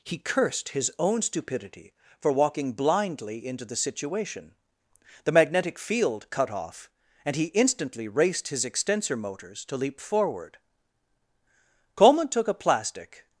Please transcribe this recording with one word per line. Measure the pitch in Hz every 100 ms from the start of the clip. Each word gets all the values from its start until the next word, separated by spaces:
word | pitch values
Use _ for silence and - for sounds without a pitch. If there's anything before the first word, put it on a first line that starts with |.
He | - 170
cursed | - - 185 - -
his | 143 120 -
own | 170 226
stupidity | - 165 - 123 101 - 82 _ _ _
for | 151
walking | 135 147 151 139
blindly | 104 139 185 202 147 107 113
into | 127 127
the | 113
situation. | 113 143 - 143 196 196 - 80 _ _ _ _ _ _ -
The | -
magnetic | 160 151 180 175 -
field | - 226 175 107 -
cut | - 123
off | 101 82 - - _ _ _
and | 147
he | 143
instantly | 143 202 262 - 139 117 110
raced | 110 180 175 -
his | 135
extensor | 123 - - 208 -
motors | 123 104 95 90 104
to | - 135
leap | 139 139
forward. | - 208 190 98 82 - _ _ _ _ _ _ _ _ _ _ _ _ _
Coleman | - 214 302 311
took | 233 226
a |
plastic | 190 175 120 107 - 85 - _ _